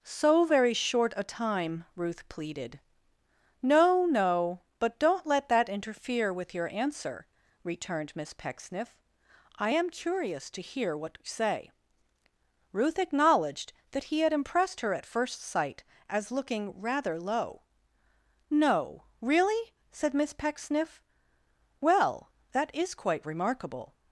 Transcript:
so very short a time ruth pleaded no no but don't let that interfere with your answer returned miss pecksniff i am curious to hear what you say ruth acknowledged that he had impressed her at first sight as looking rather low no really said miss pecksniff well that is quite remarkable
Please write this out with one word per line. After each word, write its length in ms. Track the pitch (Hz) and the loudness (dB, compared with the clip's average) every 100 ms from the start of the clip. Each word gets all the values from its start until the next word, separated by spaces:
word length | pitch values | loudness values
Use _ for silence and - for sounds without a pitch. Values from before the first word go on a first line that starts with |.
so 420 | - - 302 320 | -14 2 6 6
very 280 | 339 285 247 | 6 6 4
short 400 | 226 - 247 233 | 2 0 2 0
a 80 | 196 | -2
time 640 | 202 - 226 196 165 165 170 | -8 -4 -2 -2 -2 -6 -10
ruth 320 | - 175 170 - | -6 -6 -6 -12
pleaded 520 | - 156 143 120 143 _ _ _ _ _ _ _ _ | -10 -8 -8 -10 -12 _ _ _ _ _ _ _ _
no 460 | 254 302 349 370 359 | 4 8 8 6 4
no 540 | 247 185 175 175 180 _ _ | 4 4 4 0 -4 _ _
but 180 | 233 - | -2 2
don't 300 | 311 370 311 | 2 2 2
let 200 | 285 277 | 0 4
that 200 | 233 233 | 2 2
interfere 640 | 202 220 208 - 240 214 | -4 -8 -12 -4 0 0
with 220 | 180 175 | -2 -6
your 120 | 180 170 | -4 -4
answer 580 | 202 277 - 151 127 - _ _ _ | -2 -4 -4 -8 -8 -16 _ _ _
returned 520 | 175 170 - 165 151 | -8 -8 -6 -6 -6
miss 180 | - 147 | -8 -10
pecksniff 640 | - 143 - - 185 233 _ _ _ _ - _ - | -8 -10 -10 -10 -8 -10 _ _ _ _ -20 _ -6
i 100 | 214 | 0
am 240 | 302 349 | 0 -2
curious 600 | - 330 381 254 143 - | -4 -4 -2 -4 -6 -10
to 120 | - | -14
hear 340 | 175 - 202 151 | -10 -4 -4 -4
what 220 | 160 - | -8 -12
you 60 | |
say 480 | - - 220 151 - _ _ _ _ _ _ _ _ _ _ | -14 -4 -2 -2 -8 _ _ _ _ _ _ _ _ _ _
ruth 280 | 190 285 320 | 0 0 0
acknowledged 720 | 359 285 311 269 151 143 - _ _ | -2 2 4 4 0 -6 -14 _ _
that 140 | 277 | -8
he 160 | - 311 | -4 0
had 120 | 320 | 2
impressed 500 | 302 277 349 370 - | 2 0 0 0 -2
her 120 | 220 | -4
at 120 | 170 - | -4 -4
first 360 | 226 247 - | -4 -4 -6
sight 400 | - 180 143 - _ _ - | -4 -2 -2 -6 _ _ -6
as 220 | 208 208 | -6 -4
looking 500 | 262 262 220 202 - | -6 -4 -6 -6 -8
rather 400 | 220 269 220 165 | -4 -2 -4 -4
low 420 | 180 226 170 - _ _ _ _ _ _ _ _ _ | -4 -4 -4 -10 _ _ _ _ _ _ _ _ _
no 520 | 302 302 180 135 - _ _ | 2 4 2 0 -12 _ _
really 520 | 226 320 392 453 453 _ _ | 2 4 4 0 -4 _ _
said 240 | - 302 | -4 -2
miss 180 | 277 294 | 0 -2
pecksniff 680 | - 302 294 - 302 320 - _ _ _ _ _ _ _ _ | -2 -4 -4 -4 -2 -2 -10 _ _ _ _ _ _ _ _
well 500 | 294 381 160 - - _ _ | 4 4 2 -2 -14 _ _
that 200 | 254 302 | -2 -2
is 220 | 294 359 | -2 -4
quite 320 | - 202 160 151 | -2 -2 -2 -4
remarkable 680 | 160 196 254 147 131 113 _ _ | -2 -2 -2 -6 -10 -12 _ _